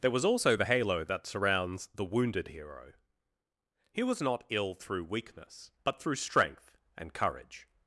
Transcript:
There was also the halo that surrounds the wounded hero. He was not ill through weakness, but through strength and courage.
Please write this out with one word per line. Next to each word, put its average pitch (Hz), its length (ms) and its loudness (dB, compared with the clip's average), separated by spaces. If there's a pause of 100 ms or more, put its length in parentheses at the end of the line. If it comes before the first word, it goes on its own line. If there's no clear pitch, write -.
There 127 100 4
was 127 140 2
also 202 300 4
the 101 120 4
halo 101 400 2
that 92 220 -4
surrounds 95 680 0
the 104 100 -4
wounded 101 440 0
hero. 73 440 -14 (1000)
He 233 120 -2
was 254 180 0
not 127 260 0
ill 101 260 0
through 90 300 -4
weakness, - 680 -10 (100)
but - 180 -2
through 156 160 -2
strength - 600 0 (200)
and 82 160 -12
courage. 65 560 -4 (200)